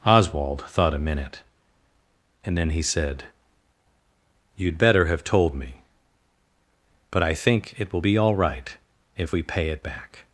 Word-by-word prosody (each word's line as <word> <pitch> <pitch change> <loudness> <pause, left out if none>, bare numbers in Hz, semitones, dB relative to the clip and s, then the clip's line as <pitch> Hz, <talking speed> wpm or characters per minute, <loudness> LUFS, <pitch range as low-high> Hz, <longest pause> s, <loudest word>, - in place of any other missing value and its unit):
Oswald 75 -11 +4
thought 80 -3 +2
a 75 - -4
minute, 75 -2 -5 1.0
and 85 - -3
then 80 -2 0
he 80 +1 -2
said 75 -4 -2 1.3
'You'd 90 -4 -3
better 105 -3 +6
have 85 0 -2
told 90 -7 +3
me. 65 -1 -12 1.3
But 95 - +2
I 80 -2 +1
think 105 +6 0
it 100 -3 -6
will 90 - -1
be 100 +4 +2
all 110 -1 +4
right 95 -5 -2 0.4
if - - -5
we - - -1
pay 80 - -3
it 80 0 -6
back. - - -12
85 Hz, 150 wpm, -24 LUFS, 75-95 Hz, 1.3 s, better